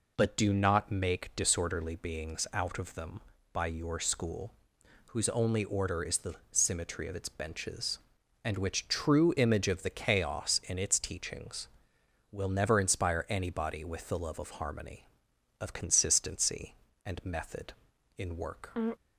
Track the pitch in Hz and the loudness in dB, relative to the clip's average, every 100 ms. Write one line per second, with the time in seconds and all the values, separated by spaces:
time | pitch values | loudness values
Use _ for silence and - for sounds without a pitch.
0 | _ - 98 - 104 101 98 104 - 98 | _ 0 0 4 2 6 6 4 2 -2
1 | 92 90 - - 95 - 87 87 80 82 | 0 0 -4 -2 2 2 0 -2 -4 -6
2 | 85 80 80 80 - - 90 - 92 - | -6 -6 -6 -6 -4 -2 -4 -4 -8 -8
3 | 85 95 - _ _ 90 85 82 85 82 | -10 -12 -18 _ _ -4 -2 -4 -6 -4
4 | - - 85 82 - _ _ _ _ - | -2 -2 -4 -6 -10 _ _ _ _ -20
5 | - 117 101 120 113 110 98 98 95 85 | -6 -2 0 2 2 2 0 -2 -2 -2
6 | 87 - 90 - - - - 87 85 - | -2 -4 -4 -10 -2 2 2 0 -6 -6
7 | 78 90 - - 80 - - - - - | -6 -8 -10 -8 -8 -6 -8 -6 -6 -6
8 | _ _ _ _ 117 95 95 - - - | _ _ _ _ -4 -2 0 -2 -2 0
9 | - 147 165 - 120 107 98 90 92 - | 6 8 8 6 6 6 4 0 -4 -4
10 | - 101 76 73 - - - 92 101 - | 2 2 2 -4 0 -2 0 -4 0 0
11 | - 90 - - - - - - _ _ | 0 -8 -8 -10 -10 -12 -12 -18 _ _
12 | _ _ _ 101 98 95 101 107 95 - | _ _ _ -2 0 2 6 6 6 2
13 | 92 82 - 101 90 82 78 80 80 80 | 2 2 0 -2 -2 -2 -4 -4 -8 -8
14 | - 90 82 78 78 - 76 76 - - | -4 -4 -4 -6 -10 -8 -8 -6 -12 -14
15 | _ _ _ _ _ _ 104 - 90 - | _ _ _ _ _ _ -10 -8 2 2
16 | 92 - - 80 - - - - _ _ | 4 2 2 -2 -2 -2 -10 -16 _ _
17 | 101 87 95 87 - - - - _ _ | -8 -6 -4 -6 -6 -10 -12 -18 _ _
18 | _ - 92 82 78 - - 233 226 226 | _ -8 -8 -6 -8 -8 -10 -4 -4 -4
19 | _ | _